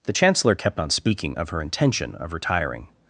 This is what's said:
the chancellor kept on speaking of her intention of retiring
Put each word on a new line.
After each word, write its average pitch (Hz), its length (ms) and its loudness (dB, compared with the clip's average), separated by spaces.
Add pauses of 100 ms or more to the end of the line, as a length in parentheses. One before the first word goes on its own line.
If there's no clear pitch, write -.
the 107 80 0
chancellor 131 440 4
kept - 260 0
on 78 120 -4
speaking 101 460 -2
of 82 140 -4
her 82 120 -4
intention - 540 0
of 82 180 -8
retiring 73 540 -2 (220)